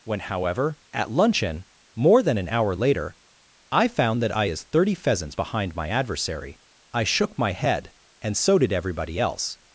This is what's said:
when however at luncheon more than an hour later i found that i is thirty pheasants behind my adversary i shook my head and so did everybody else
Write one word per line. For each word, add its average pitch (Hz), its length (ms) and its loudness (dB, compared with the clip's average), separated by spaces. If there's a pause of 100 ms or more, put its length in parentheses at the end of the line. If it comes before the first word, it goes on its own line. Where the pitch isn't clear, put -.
when 107 180 -4
however 98 560 -2 (160)
at 113 180 -4
luncheon 110 540 2 (300)
more 180 280 6
than 139 140 2
an 90 120 -2
hour 110 260 0
later 90 400 0 (560)
i 190 160 2
found 120 340 0
that 110 140 0
i 107 100 2
is 85 200 -2
thirty 185 320 2
pheasants 87 400 -2
behind 98 420 -4
my 80 140 -4
adversary 87 720 -4 (340)
i 117 100 0
shook - 340 -2
my 110 140 2
head 98 400 -2 (300)
and 107 140 -4
so 196 220 4
did 113 140 4
everybody 85 460 -2
else - 400 -2 (160)